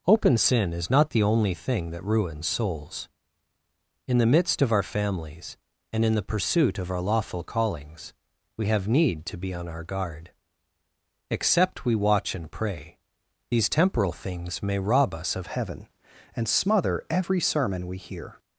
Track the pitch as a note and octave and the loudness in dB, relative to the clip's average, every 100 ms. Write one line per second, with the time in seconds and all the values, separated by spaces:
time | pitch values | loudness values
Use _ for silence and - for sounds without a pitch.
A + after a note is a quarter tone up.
0 | - E3+ F3+ A#2+ - B2 F#2 E2+ - C3 | 4 4 6 4 4 2 2 -2 2 4
1 | D3+ A2+ G#2 A2+ G#2 F2+ - A2+ E2 E2 | 4 4 4 4 2 0 -2 -2 -2 -6
2 | G2 A2 F2+ D2+ E2 - G#2+ D#2 D2+ - | 0 0 0 -4 -6 -2 -2 -4 -8 -14
3 | - _ _ _ _ _ _ _ _ _ | -14 _ _ _ _ _ _ _ _ _
4 | - B2 A#2 D3+ F3+ - A#2+ G#2+ F#2+ G#2+ | 0 2 6 4 2 0 2 2 0 -2
5 | G#2 F#2 D#2+ D#2+ - - _ _ _ A2+ | 0 -2 -6 -12 -16 -18 _ _ _ 0
6 | A2+ A2 - G#2 - E3+ C3 F#2 F2 F2+ | 2 2 0 -4 0 2 2 0 -4 -2
7 | F#2 A2+ - F2+ - A#2 A2+ D#2+ D2 D#2 | 0 0 -2 -8 -4 0 0 -2 -8 -16
8 | - _ _ _ _ - G#2 A2 F#2+ C3 | -18 _ _ _ _ -4 0 0 2 2
9 | D3+ D#2+ - F2 F#2 F2 F2 E2 E2 G2 | 2 0 -8 -8 -6 -6 -6 -8 -6 -4
10 | F2+ D#2+ E2 _ _ _ _ _ _ _ | -4 -6 -16 _ _ _ _ _ _ _
11 | _ _ _ A2+ - - F3+ - B2 A2+ | _ _ _ -2 0 2 2 0 0 2
12 | G2+ G#2 - F2+ E2 - A2 E2+ D2+ _ | 4 2 0 -8 -8 -4 -4 -4 -12 _
13 | _ _ _ _ _ A#2 - - G3 - | _ _ _ _ _ 0 2 2 2 2
14 | F#2+ - G2 F2 F2 - G2+ G2 F#2+ B2+ | 0 -2 -8 -6 -8 -4 -2 0 2 2
15 | A#2+ D#2 D#2+ - - - G2 D2+ - _ | 2 -2 -6 -6 -4 -4 -4 -6 -12 _
16 | _ - - - A2+ - G3 G#3 G#2+ F2 | _ -20 -10 -4 -2 0 2 2 2 -2
17 | - E3+ F3 F#3+ - D#3 A#2 F#2 F2+ F#2+ | -2 -4 0 0 0 0 0 -2 -4 -8
18 | - F2+ C2 - _ | -8 -10 -10 -14 _